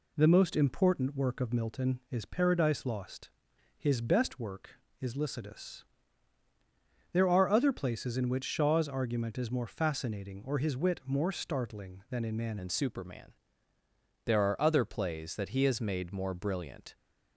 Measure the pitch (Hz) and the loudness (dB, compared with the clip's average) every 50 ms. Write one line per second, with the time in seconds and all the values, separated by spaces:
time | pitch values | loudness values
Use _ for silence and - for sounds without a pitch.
0 | _ _ _ - 151 156 170 185 190 - - 156 143 131 - - 190 180 180 - | _ _ _ 4 6 8 8 8 6 4 4 2 2 2 4 4 4 4 4 2
1 | 131 139 143 135 139 127 123 - 127 110 117 117 113 113 - - 131 131 127 123 | -2 -2 0 0 -2 -2 0 -2 -2 0 0 0 0 -2 -4 -2 -2 -2 -2 -2
2 | _ _ 131 120 - _ - - 180 180 180 165 160 156 147 - - 127 113 101 | _ _ -6 -6 -6 _ -2 0 2 2 4 4 2 2 0 0 -2 -4 -4 -4
3 | 90 - - - - - _ _ _ _ _ _ _ _ _ _ - 151 135 117 | -8 -12 -16 -18 -18 -20 _ _ _ _ _ _ _ _ _ _ 0 0 0 2
4 | 117 113 165 226 254 - - - 120 101 95 98 - - - _ _ _ _ _ | 2 2 2 2 2 0 -4 -8 -8 -8 -8 -10 -14 -20 -20 _ _ _ _ _
5 | 135 123 113 139 151 139 - 123 101 104 101 - - - - - _ _ _ _ | -8 -6 -4 -4 -4 -4 -4 -8 -10 -10 -12 -14 -14 -16 -16 -18 _ _ _ _
6 | _ _ _ _ _ _ _ _ _ _ _ _ _ _ _ _ _ _ _ _ | _ _ _ _ _ _ _ _ _ _ _ _ _ _ _ _ _ _ _ _
7 | _ _ - 175 190 180 175 185 190 151 202 240 247 285 - - - 123 117 - | _ _ 2 2 4 6 6 4 6 6 4 4 4 4 2 2 0 -2 0 0
8 | - 127 113 131 127 123 123 127 - - - - 151 147 156 165 156 147 131 135 | -2 -2 0 0 0 0 0 -2 -2 -4 0 2 2 4 4 2 2 0 -2 -4
9 | 131 117 120 117 117 113 107 127 123 110 123 123 120 - - - 160 156 147 - | -2 -2 -2 -2 -2 -2 -2 -4 -4 -2 -2 -4 -4 -6 -4 -2 0 0 0 -2
10 | - 120 107 101 98 98 95 98 113 131 147 135 135 160 131 127 160 185 175 - | -4 -4 -4 -4 -6 -8 -10 -10 -6 -4 -2 0 0 -2 -2 0 0 0 -2 -2
11 | _ 131 135 139 156 190 185 - - - 160 135 120 113 - 104 98 92 92 92 | _ -2 0 0 0 -2 -2 -6 -6 -4 -2 -4 -2 -4 -6 -10 -10 -10 -12 -16
12 | - _ 127 120 117 110 110 113 117 113 110 104 90 90 - - 143 120 _ - | -10 _ -4 -4 -2 -2 -2 -2 -2 -2 -4 -4 -4 -4 -2 -2 -2 -2 _ -6
13 | 87 90 92 87 - - _ _ _ _ _ _ _ _ _ _ _ _ _ _ | -10 -10 -12 -14 -16 -18 _ _ _ _ _ _ _ _ _ _ _ _ _ _
14 | _ _ _ _ _ - 113 107 101 98 101 - 143 160 151 143 117 - - - | _ _ _ _ _ 2 4 4 4 2 2 2 2 2 4 2 0 0 -2 -4
15 | 101 90 82 80 80 82 - - 101 90 107 131 135 135 123 107 117 104 95 92 | -2 -2 -2 -4 -8 -8 -6 -6 -6 -2 0 2 2 2 2 0 -2 -2 -2 -2
16 | 92 87 95 95 95 95 92 87 - 101 95 90 85 69 53 - _ - - _ | -4 -4 -4 -4 -4 -4 -4 -4 -2 -2 -2 -2 -6 -8 -12 -14 _ -20 -20 _
17 | _ _ _ _ _ _ _ | _ _ _ _ _ _ _